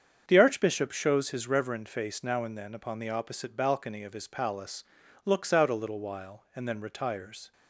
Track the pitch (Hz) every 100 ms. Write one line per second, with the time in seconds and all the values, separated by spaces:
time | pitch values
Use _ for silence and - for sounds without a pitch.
0 | _ _ - 180 262 - 180 - 135 -
1 | 156 143 139 127 117 135 127 113 107 123
2 | 107 - 123 123 113 107 101 113 - 110
3 | 113 113 - - 120 110 135 139 120 104
4 | 104 107 - - 120 101 98 - - _
5 | - - - 190 - 170 143 113 110 107
6 | 101 98 95 104 _ - 123 107 104 -
7 | 131 101 95 - - _